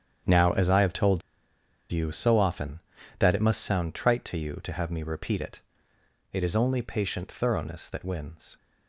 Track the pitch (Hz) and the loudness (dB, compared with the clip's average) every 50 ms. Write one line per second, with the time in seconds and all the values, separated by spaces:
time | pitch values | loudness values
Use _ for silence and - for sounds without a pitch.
0 | _ _ _ _ _ - 90 87 87 87 - - 92 90 92 101 101 92 - - | _ _ _ _ _ 4 6 6 6 4 4 2 2 4 4 4 4 2 2 2
1 | 104 101 98 90 - _ _ _ _ _ _ _ _ _ _ _ _ _ 85 82 | 2 2 2 2 -2 _ _ _ _ _ _ _ _ _ _ _ _ _ -2 -2
2 | 80 78 78 - - 120 117 110 98 90 - - 78 71 71 80 _ _ _ - | -2 0 0 0 2 4 4 4 4 2 0 -4 -8 -8 -8 -12 _ _ _ -20
3 | - - - - 101 92 90 - 107 110 110 - - - 104 90 87 82 - - | -20 -20 -2 2 2 4 4 4 2 2 2 0 -2 0 0 0 0 -2 -6 0
4 | - 123 120 117 _ - - 82 78 76 76 82 - - 73 82 87 80 85 80 | 0 0 0 0 _ -6 -6 -6 -4 -6 -8 -8 -8 -8 -4 -4 -4 -2 -2 -4
5 | 78 80 80 - - - 110 90 90 - - - _ _ _ _ _ _ _ _ | -4 -4 -6 -6 -4 -4 -4 -4 -4 -8 -12 -20 _ _ _ _ _ _ _ _
6 | _ _ _ _ _ _ - 95 87 87 85 110 120 127 131 127 117 - - 110 | _ _ _ _ _ _ -4 -2 -2 0 0 0 0 0 0 -4 -6 -4 -4 -4
7 | 101 - - 90 87 - - - 131 123 110 85 80 82 80 80 - - - - | -4 -4 -4 -8 -8 -10 -6 -4 -2 -2 -2 -2 -4 -6 -10 -10 -10 -10 -10 -8
8 | - 92 90 80 73 76 80 _ - - - _ _ _ _ _ _ | -6 -6 -6 -6 -6 -10 -12 _ -20 -20 -20 _ _ _ _ _ _